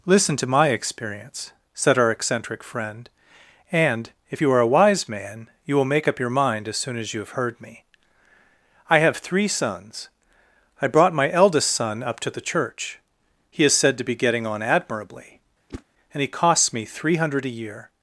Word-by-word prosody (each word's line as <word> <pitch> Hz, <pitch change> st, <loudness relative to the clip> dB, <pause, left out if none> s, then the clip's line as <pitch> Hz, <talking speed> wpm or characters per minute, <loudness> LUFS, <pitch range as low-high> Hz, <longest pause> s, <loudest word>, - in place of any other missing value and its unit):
"Listen 195 Hz, -3 st, +4 dB
to 135 Hz, 0 st, -3 dB
my 140 Hz, +4 st, +4 dB
experience," 105 Hz, -7 st, -6 dB, 0.2 s
said 135 Hz, -3 st, +3 dB
our 120 Hz, -2 st, +5 dB
eccentric 110 Hz, -, -4 dB
friend, 115 Hz, 0 st, -10 dB, 0.6 s
"and, 150 Hz, -9 st, 0 dB, 0.2 s
if -, -, -8 dB
you 145 Hz, -4 st, +3 dB
are 125 Hz, -, +4 dB
a 115 Hz, -1 st, +3 dB
wise 200 Hz, -4 st, +5 dB
man, 105 Hz, +2 st, -12 dB
you 140 Hz, -, -4 dB
will 140 Hz, -1 st, +3 dB
make 150 Hz, +3 st, 0 dB
up 145 Hz, -, -1 dB
your 125 Hz, -1 st, -2 dB
mind 120 Hz, -5 st, -1 dB
as 110 Hz, -, -6 dB
soon 125 Hz, -4 st, -4 dB
as 110 Hz, -2 st, -7 dB
you 110 Hz, -, -6 dB
have 100 Hz, -, -12 dB
heard 120 Hz, -2 st, -5 dB
me. 115 Hz, 0 st, -20 dB, 1.1 s
I 165 Hz, -, +8 dB
have 160 Hz, +1 st, +3 dB
three 195 Hz, +3 st, -2 dB
sons. 105 Hz, -, -5 dB, 0.7 s
I -, -, +3 dB
brought 165 Hz, +3 st, +4 dB
my 140 Hz, 0 st, +1 dB
eldest 180 Hz, -4 st, +4 dB
son 115 Hz, 0 st, -2 dB
up 120 Hz, -2 st, -7 dB
to -, -, -4 dB
the -, -, -12 dB
Church; -, -, -5 dB, 0.5 s
he 160 Hz, -, 0 dB
is 140 Hz, -, +6 dB
said 135 Hz, -4 st, +5 dB
to 125 Hz, -, -7 dB
be 125 Hz, -1 st, -3 dB
getting 120 Hz, -2 st, -1 dB
on 105 Hz, -1 st, -6 dB
admirably, 110 Hz, -, -4 dB, 0.7 s
and 145 Hz, -, -8 dB
he 140 Hz, -, +1 dB
costs 170 Hz, +3 st, +3 dB
me 115 Hz, -3 st, -6 dB
three 155 Hz, +9 st, -2 dB
hundred 150 Hz, -5 st, -2 dB
a -, -, -5 dB
year. 115 Hz, -3 st, -13 dB
125 Hz, 190 wpm, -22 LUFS, 115-155 Hz, 1.1 s, I